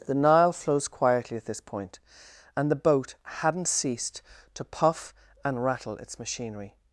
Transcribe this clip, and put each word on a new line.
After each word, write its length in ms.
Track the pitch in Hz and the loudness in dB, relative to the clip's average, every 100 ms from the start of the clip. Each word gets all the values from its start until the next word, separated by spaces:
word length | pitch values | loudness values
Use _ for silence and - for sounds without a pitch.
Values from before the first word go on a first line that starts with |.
The 100 | - | -2
Nile 360 | 135 147 160 175 | 2 6 6 6
flows 360 | 170 - 143 - | 2 0 0 -2
quietly 500 | - 127 123 117 113 | 0 2 2 -2 -10
at 80 | |
this 160 | - 107 | -8 -10
point, 380 | - 104 95 - _ - - - _ - | -8 -10 -10 -16 _ -20 -20 -20 _ -4
and 140 | 147 | 0
the 40 | |
boat 400 | 139 160 139 127 - | 2 4 2 0 -16
hadn't 460 | - - 160 170 175 | -16 -2 -2 0 -4
ceased 540 | - 143 120 - - _ - _ | -2 -2 -4 -8 -12 _ -20 _
to 100 | - | -14
puff 480 | - - 160 165 - _ _ _ | -12 2 2 2 -14 _ _ _
and 180 | 143 127 | -6 -2
rattle 340 | 127 123 117 104 | -2 -2 -6 -10
its 220 | 117 - | -12 -14
machinery. 600 | 117 - 120 208 196 _ _ | -10 -8 -8 -10 -14 _ _